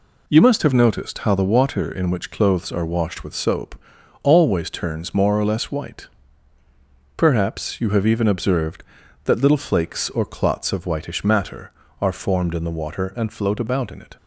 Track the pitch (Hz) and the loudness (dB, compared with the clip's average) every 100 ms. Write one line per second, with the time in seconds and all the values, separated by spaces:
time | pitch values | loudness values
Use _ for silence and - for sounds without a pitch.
0 | _ _ _ 151 240 233 143 127 120 - | _ _ _ 6 6 4 2 4 4 2
1 | - - 117 98 95 117 131 104 78 - | -8 -4 0 2 2 2 2 -2 -4 -2
2 | 90 90 - - 101 90 - 87 82 87 | -2 -2 -6 0 2 2 -2 -4 -2 -2
3 | 82 - 78 - - 90 - - - - | -2 -6 -12 -4 -4 -4 -6 -16 -20 -20
4 | _ _ 139 170 147 92 85 - 87 80 | _ _ 4 6 6 2 -2 -6 -4 -4
5 | 85 98 101 104 104 110 - 143 135 - | -4 0 2 2 0 -2 -4 -8 -8 -16
6 | - _ _ _ _ _ _ _ _ _ | -20 _ _ _ _ _ _ _ _ _
7 | _ - 160 123 98 - - - 110 101 | _ 0 2 2 0 -4 -12 -4 0 2
8 | 107 113 110 95 - 87 80 - - - | 2 2 0 0 0 0 0 -6 -20 -20
9 | - _ - 120 139 147 - 92 82 - | -20 _ 0 2 4 2 0 0 0 -6
10 | - 117 104 - 87 - - 92 90 80 | -6 -4 -6 -2 -2 -2 -6 -6 -4 -6
11 | 82 - 101 107 - 57 - _ _ _ | -6 -4 0 0 -2 -14 -18 _ _ _
12 | 98 - - 92 87 82 82 82 78 82 | -4 -2 -2 0 0 -2 -4 -6 -6 -4
13 | 95 - 113 - 101 104 113 131 123 80 | -6 -4 -6 -2 -2 -2 -2 -4 -4 -10
14 | - - | -18 -20